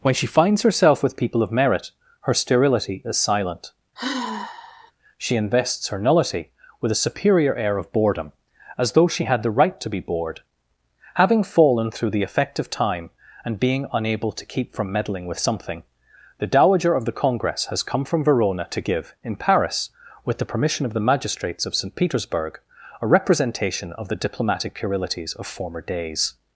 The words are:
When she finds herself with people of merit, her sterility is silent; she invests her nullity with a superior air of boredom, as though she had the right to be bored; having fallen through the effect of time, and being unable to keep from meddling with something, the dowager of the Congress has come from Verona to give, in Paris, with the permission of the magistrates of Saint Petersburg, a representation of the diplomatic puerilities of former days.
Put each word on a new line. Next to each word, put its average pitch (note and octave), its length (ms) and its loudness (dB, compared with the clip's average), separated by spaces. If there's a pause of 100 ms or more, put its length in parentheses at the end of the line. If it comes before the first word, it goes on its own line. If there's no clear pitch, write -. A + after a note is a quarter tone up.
When C3+ 140 2
she B2+ 120 -2
finds F#3+ 360 4
herself F3+ 400 6
with C#3 140 -2
people A2+ 260 0
of G2 80 -2
merit, A#2 400 2 (300)
her B2+ 120 0
sterility B2 720 2
is A2 140 -4
silent; G2 520 -2 (1500)
she - 180 -2
invests A2 520 0
her G2+ 100 -6
nullity B2 540 2 (280)
with A2 120 0
a - 140 -2
superior E3+ 500 2
air G#2 220 -2
of F#2 140 -8
boredom, G2 420 0 (440)
as B2 140 -2
though E3+ 160 6
she - 160 -4
had A#2+ 180 0
the A2+ 80 0
right D3+ 300 2
to A2+ 100 -8
be G2+ 100 -4
bored; E2 420 -6 (760)
having G3+ 260 4
fallen B2+ 480 4
through A2 220 -2
the G2+ 100 0
effect - 380 -2
of - 100 -6
time, F2+ 400 -4 (340)
and A2+ 140 -4
being C3 340 0
unable A2 400 -2
to - 140 -14
keep - 300 -6
from F#2+ 160 -4
meddling G2 340 -4
with F2 140 -6
something, G2 420 -4 (560)
the G#2 100 -4
dowager E3+ 460 4
of B2 120 0
the - 140 -4
Congress A2+ 460 0
has - 160 -6
come C3+ 220 -4
from D#3 200 -2
Verona G#2 460 2
to - 100 -4
give, E2+ 440 -4
in A2 120 -6
Paris, - 540 0 (340)
with B2 140 -2
the A#2 80 -2
permission C#3 400 -2
of G#2+ 80 -4
the G#2+ 120 -2
magistrates A2 600 -2
of G2+ 80 -6
Saint - 220 -6
Petersburg, E2+ 640 -2 (420)
a A2 60 -2
representation A#2 840 2
of G2+ 140 -10
the G#2+ 80 -2
diplomatic G2+ 600 -2
puerilities F#2 580 -4
of - 140 -12
former E2+ 340 -8
days. E2+ 540 -6 (200)